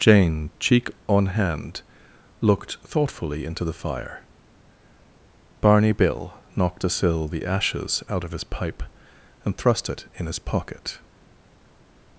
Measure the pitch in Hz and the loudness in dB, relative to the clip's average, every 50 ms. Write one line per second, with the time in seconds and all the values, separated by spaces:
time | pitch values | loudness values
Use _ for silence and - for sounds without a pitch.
0 | - 117 107 101 92 82 80 78 78 85 - _ - - 117 123 - - - - | 8 8 8 8 6 4 2 -2 -4 -6 -8 _ 2 2 2 2 2 -2 -14 -10
1 | _ - 101 101 98 95 90 110 101 87 80 76 80 85 90 - - _ - - | _ 2 2 2 2 2 0 0 0 0 -2 -4 -8 -10 -12 -14 -16 _ -20 -20
2 | - - - _ _ _ _ _ 117 104 101 90 - - - - - - - 151 | -20 -20 -20 _ _ _ _ _ 2 2 2 2 0 -14 -14 -14 -14 -4 0 0
3 | 151 - - - 90 76 73 76 69 78 82 - 87 82 78 - - 80 69 62 | 0 0 -2 -6 -6 -6 -4 -4 -4 -6 -4 -4 -4 -4 -4 -4 -6 -6 -6 -6
4 | 53 - - - - _ - _ _ _ _ _ _ - _ _ _ - _ _ | -8 -10 -14 -16 -18 _ -20 _ _ _ _ _ _ -20 _ _ _ -20 _ _
5 | _ _ _ _ _ _ _ _ _ _ _ _ - 104 104 104 107 107 101 - | _ _ _ _ _ _ _ _ _ _ _ _ 4 6 6 6 6 4 4 4
6 | 101 82 58 60 82 87 - - _ - - 98 92 87 - - - 90 - - | 2 2 2 -4 -8 -12 -16 -20 _ -8 -2 0 0 0 0 -2 -2 -2 0 2
7 | - 87 82 80 78 76 82 78 - 90 92 98 - - - - - - - - | 0 2 2 0 -2 -4 -4 -4 -2 -2 -2 -2 -2 -2 -4 -6 -6 -4 -6 -6
8 | - - 107 92 90 85 90 85 - - - - 92 85 - - - - - - | -4 -4 -4 -4 -4 -4 -8 -8 -6 -6 -6 -4 -4 -6 -4 -6 -10 -10 -10 -20
9 | - - - - - - _ _ - 101 98 - - 123 113 - - - 73 - | -20 -20 -20 -20 -20 -20 _ _ -6 -6 -6 0 2 2 2 2 -2 -6 -8 -8
10 | - - - - 85 80 - - _ - - 92 - - - - _ - - - | -10 -18 -10 -8 -8 -6 -6 -8 _ -4 -4 -4 -4 -6 -14 -12 _ -12 -12 -12
11 | - _ _ _ _ _ _ _ _ _ _ _ _ _ _ _ _ _ _ _ | -20 _ _ _ _ _ _ _ _ _ _ _ _ _ _ _ _ _ _ _
12 | _ _ _ | _ _ _